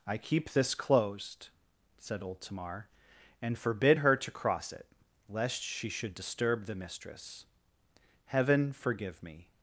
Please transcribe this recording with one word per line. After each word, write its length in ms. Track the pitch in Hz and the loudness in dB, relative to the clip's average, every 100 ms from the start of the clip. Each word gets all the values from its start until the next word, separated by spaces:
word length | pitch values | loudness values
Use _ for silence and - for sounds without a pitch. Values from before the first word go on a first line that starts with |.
| - | -4
'I 100 | 110 | -6
keep 340 | - 156 - | 0 0 2
this 220 | 139 131 | 2 2
closed,' 760 | - - 135 104 101 - - - _ _ _ _ _ | -2 4 4 4 -6 -14 -16 -20 _ _ _ _ _
said 240 | - 104 | -10 -8
old 180 | 95 92 | -8 -10
Tamar, 460 | - 98 87 95 107 _ _ - - _ | -10 -10 -8 -10 -14 _ _ -20 -20 _
'and 160 | 120 117 | -4 0
forbid 420 | 120 104 131 156 | 0 4 6 8
her 180 | 147 131 | 6 4
to 140 | - | 0
cross 400 | - 113 85 - | -2 0 0 -4
it, 160 | - - _ _ _ - | -14 -16 _ _ _ -8
lest 340 | 107 123 - | -2 -2 -2
she 260 | - - 113 | -8 -6 -6
should 260 | - 110 | -6 -8
disturb 520 | 90 - - 117 120 104 | -8 -12 0 2 2 -2
the 80 | |
mistress. 720 | 98 90 - - - - - - _ _ _ _ _ _ _ _ | -8 -8 -10 -14 -14 -16 -18 -20 _ _ _ _ _ _ _ _
Heaven 460 | 135 127 143 143 | 2 6 4 4
forgive 500 | 135 131 104 98 87 | 0 -2 -2 -4 -8
me!' 260 | 85 78 - _ | -14 -14 -20 _